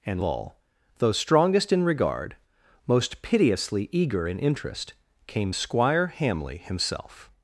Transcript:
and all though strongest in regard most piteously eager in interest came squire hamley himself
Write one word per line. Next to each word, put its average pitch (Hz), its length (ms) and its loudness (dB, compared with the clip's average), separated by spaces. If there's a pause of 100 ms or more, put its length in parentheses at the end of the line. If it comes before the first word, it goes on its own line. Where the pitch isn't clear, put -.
and 92 180 -2
all 65 340 -4 (420)
though 113 140 4
strongest 185 600 4
in 180 120 2
regard 92 520 -2 (500)
most - 360 0
piteously 107 680 2
eager 123 380 0
in 92 100 -4
interest - 540 -4 (340)
came 98 260 -2
squire 139 560 0
hamley 82 520 -4
himself - 720 -8 (120)